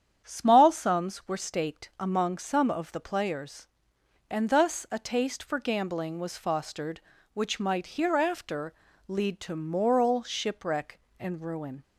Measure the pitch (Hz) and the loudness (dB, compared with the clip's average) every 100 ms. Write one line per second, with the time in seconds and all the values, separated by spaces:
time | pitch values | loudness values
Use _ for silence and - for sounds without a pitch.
0 | _ _ - - 226 233 311 320 208 175 | _ _ -18 -2 8 10 10 6 0 0
1 | 180 - - 185 - - 156 - - - | -2 -8 -8 -8 -4 -2 -4 -6 -20 -8
2 | 190 185 180 180 - 285 269 - 160 160 | -2 0 0 -2 0 2 2 0 -6 -10
3 | - 196 202 147 143 - - _ _ _ | -4 -2 -2 -4 -8 -16 -20 _ _ _
4 | _ _ _ 214 220 277 339 - - 220 | _ _ _ -2 4 4 4 0 -8 -8
5 | - 247 262 - - 285 247 214 190 170 | -2 -2 -2 -6 -6 -4 -2 -2 -2 -4
6 | 160 165 175 - 180 156 147 - 151 160 | -4 -6 -8 -6 -2 -2 -4 -8 -8 -8
7 | _ _ _ 208 214 - 196 185 - - | _ _ _ -6 -4 -2 0 -2 -4 -2
8 | 339 302 330 349 - 147 156 _ _ _ | 2 2 2 -2 -6 -6 -6 _ _ _
9 | - 196 202 185 - 160 156 175 220 247 | -6 -2 -2 -4 -8 -6 -4 0 2 4
10 | 240 247 233 - 214 208 180 151 - - | 4 0 -2 -6 -6 -4 -2 -2 -4 -20
11 | _ _ 185 170 165 160 147 135 - | _ _ -8 -6 -6 -6 -8 -12 -16